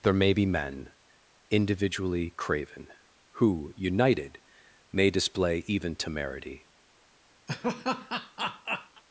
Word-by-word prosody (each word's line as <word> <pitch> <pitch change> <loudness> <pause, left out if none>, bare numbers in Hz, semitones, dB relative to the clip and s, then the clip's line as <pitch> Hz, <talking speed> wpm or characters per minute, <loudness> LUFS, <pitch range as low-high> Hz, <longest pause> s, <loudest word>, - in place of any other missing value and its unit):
There - - +6
may 95 0 +6
be 100 +1 +4
men, 70 -7 -2 0.6
individually 100 -4 +1
craven, 85 - -4 0.4
who, 85 -10 +2
united, 95 - +2 0.5
may 100 0 +6
display 90 -3 +1
even 90 -6 -1
temerity. 75 -4 -6
95 Hz, 80 wpm, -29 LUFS, 85-100 Hz, 0.6 s, There